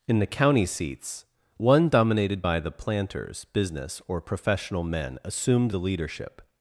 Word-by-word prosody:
In 115 - +3
the 100 - +3
county 135 -2 +4
seats, 85 -6 -6 0.3
one 135 +9 +6
dominated 110 - +3
by 85 -2 0
the 85 +1 -6
planters, 100 -2 -5
business 80 -10 -4
or - - -4
professional 85 - -2
men 75 -7 -5
assumed 120 -3 +1
the 95 - -2
leadership. 90 -3 -5
100 Hz, 145 wpm, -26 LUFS, 85-115 Hz, 0.3 s, one